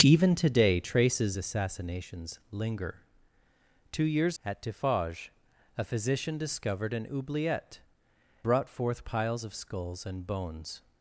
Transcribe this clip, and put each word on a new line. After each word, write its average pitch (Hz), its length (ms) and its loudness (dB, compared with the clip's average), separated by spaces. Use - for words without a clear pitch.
"Even 165 300 8
today 117 460 4
traces 120 580 2
assassinations 90 1000 -6
linger. 104 520 -6
Two 156 100 0
years 156 400 2
at 101 200 -6
Tiffauges 101 680 -2
a 117 60 -2
physician 131 540 -2
discovered 107 540 -4
an 113 200 -4
oubliette 143 680 -4
brought 123 260 4
forth 120 380 -2
piles 113 400 -2
of 104 100 -10
skulls 90 500 -6
and 92 220 -6
bones. 85 540 -6